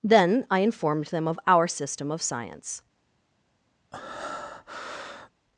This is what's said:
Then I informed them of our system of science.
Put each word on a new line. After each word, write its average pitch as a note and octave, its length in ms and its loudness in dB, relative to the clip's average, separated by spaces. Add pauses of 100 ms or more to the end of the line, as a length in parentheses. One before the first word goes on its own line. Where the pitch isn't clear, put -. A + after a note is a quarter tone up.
Then G#3 460 6
I F#3+ 120 4
informed D#3+ 460 0
them D#3+ 200 -2
of D#3+ 200 -2
our F3 200 6
system C#3+ 440 -6
of D#3+ 120 -6
science. A2 600 -10 (2750)